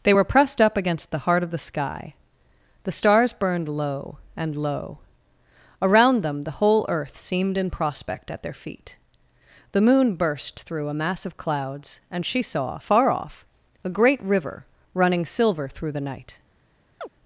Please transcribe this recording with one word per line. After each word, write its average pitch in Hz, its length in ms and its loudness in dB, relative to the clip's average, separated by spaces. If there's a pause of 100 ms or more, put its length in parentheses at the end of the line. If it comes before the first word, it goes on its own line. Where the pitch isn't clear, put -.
They 202 100 4
were 196 120 6
pressed 269 380 2
up 214 140 4
against 175 340 -2
the 156 100 -4
heart 175 240 2
of 170 60 -6
the 165 80 -6
sky. - 560 -8 (720)
The 185 80 -4
stars 220 420 4
burned 175 340 -2
low, 147 500 -6 (180)
and 160 200 -4
low. 147 420 -6 (840)
Around 220 400 4
them 143 220 -4
the 147 120 -8
whole 214 320 4
earth 151 300 -4
seemed 185 400 -2
in 190 120 -2
prospect - 600 -6
at - 120 -10
their 151 120 -8
feet. - 420 -16 (760)
The 202 100 2
moon 254 320 6
burst 160 460 -4
through 151 280 -6
a 147 60 -4
mass 165 320 -4
of 170 100 -10
clouds, 143 640 -6 (100)
and 175 140 -4
she 254 180 -2
saw, 127 360 -4
far 226 340 4
off, - 340 -4 (400)
a 185 60 -4
great 233 320 2
river 190 440 -2 (280)
running 180 320 2
silver 165 420 0
through 151 240 -6
the 143 80 -6
night. 139 400 -10 (840)